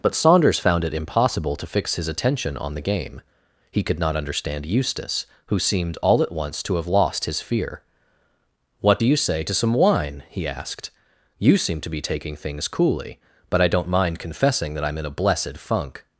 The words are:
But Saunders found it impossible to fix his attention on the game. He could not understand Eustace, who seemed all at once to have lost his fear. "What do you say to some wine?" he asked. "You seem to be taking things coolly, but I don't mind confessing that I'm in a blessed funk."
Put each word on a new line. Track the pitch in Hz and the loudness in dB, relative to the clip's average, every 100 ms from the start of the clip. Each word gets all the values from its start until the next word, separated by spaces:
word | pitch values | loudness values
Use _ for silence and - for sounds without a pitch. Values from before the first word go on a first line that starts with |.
But | 175 | 0
Saunders | - 160 180 143 - | 4 6 6 6 2
found | 92 87 | 2 2
it | 82 | 0
impossible | 78 80 113 123 - 76 | -4 -2 0 2 0 -4
to | 73 | -4
fix | - 104 - | -2 -4 -2
his | - 80 | -6 -4
attention | 78 127 143 92 - | -2 -2 -2 -4 -4
on | 73 | -6
the | 73 | -4
game. | 82 101 - - _ _ _ _ _ | -2 -4 -4 -12 _ _ _ _ _
He | - | -4
could | 90 80 | 0 0
not | 82 76 | 0 0
understand | 73 71 78 73 | -2 -4 -4 -6
Eustace, | 76 110 131 - - - - _ _ | 0 0 0 -6 -6 -8 -8 _ _
who | 98 | -2
seemed | - 98 85 80 | 0 0 -2 0
all | 92 117 | 4 4
at | 151 | 2
once | 82 73 - | -2 -6 -6
to | - 90 | -2 -2
have | 80 | 2
lost | 98 90 - | 2 2 0
his | - 80 | -6 -6
fear. | - 117 - - _ _ _ _ _ _ _ _ _ _ | -2 -2 -2 -8 _ _ _ _ _ _ _ _ _ _
"What | 104 101 | 2 4
do | 117 | 2
you | 143 | 2
say | - 80 | 0 -2
to | 82 | -2
some | 98 113 | 0 0
wine?" | 120 190 135 73 69 - | 4 4 4 -2 -6 -8
he | - 76 | -6 -4
asked. | 65 - - - _ _ _ _ _ | -6 -10 -12 -14 _ _ _ _ _
"You | 110 190 | 4 4
seem | - 80 | 2 -4
to | 82 | -4
be | 78 | -6
taking | - 78 78 73 | -4 -4 -6 -6
things | - 73 - | -6 -6 -6
coolly, | - 170 82 - - _ _ _ | 0 2 0 -6 -14 _ _ _
but | 90 | 2
I | 90 | 4
don't | 92 80 | 4 2
mind | 92 90 85 | 2 2 0
confessing | 85 - 139 - 78 | -6 2 2 2 -4
that | 76 | -2
I'm | 73 78 | -4 -4
in | 76 | -6
a | 73 | 0
blessed | 95 85 - 69 | 2 2 -4 -10
funk." | - 107 69 - _ | -2 -2 -2 -12 _